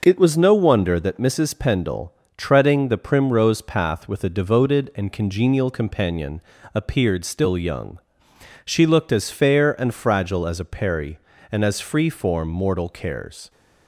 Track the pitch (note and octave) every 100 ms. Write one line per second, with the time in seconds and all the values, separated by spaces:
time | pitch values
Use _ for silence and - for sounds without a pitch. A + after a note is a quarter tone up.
0 | F3 F#3 F3 D#3 F#3 G#3 E3+ A#2 F2+ F2
1 | F#2 - B2+ D3+ D#3 - C3+ F#2+ D#2 A1
2 | E2+ _ _ - - C#3 C#3+ C#3+ C3+ G#2
3 | - C#3+ C3+ A#2 A2 A2 - G#2 E2 E2
4 | - G2+ F#2+ F#2+ F#2 A#2 C3+ C#3+ C3 -
5 | G2+ - G#2 G2 B2 C3+ B2+ - A2 -
6 | F2+ E2+ C#2+ D#2+ _ - - G#2+ - C#3
7 | A#2+ F2+ - - D3+ F2+ E2+ C2+ G1+ -
8 | _ _ _ _ - - - - D#3+ D#3+
9 | D#3 A2 - - C#3 C#3+ D3 - B2 -
10 | A#2+ G2+ F2+ F#2 E2+ E2+ F2 - G#2 E2
11 | D2 D#2 _ _ - G#2+ G#2 G2+ - D3+
12 | D#3+ - F#2 E2 D#2+ E2+ F#2+ F2+ E2+ -
13 | F2+ B1+ - - - _ _ _